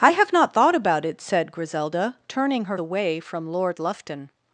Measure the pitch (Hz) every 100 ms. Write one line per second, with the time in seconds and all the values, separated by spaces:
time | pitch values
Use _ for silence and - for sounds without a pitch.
0 | 269 349 415 349 294 220 285 339 196 156
1 | 160 - - 180 156 170 160 160 151 170
2 | 214 247 - 262 277 254 196 190 165 190
3 | 196 160 - 170 160 175 185 170 165 -
4 | - 143 139 _ _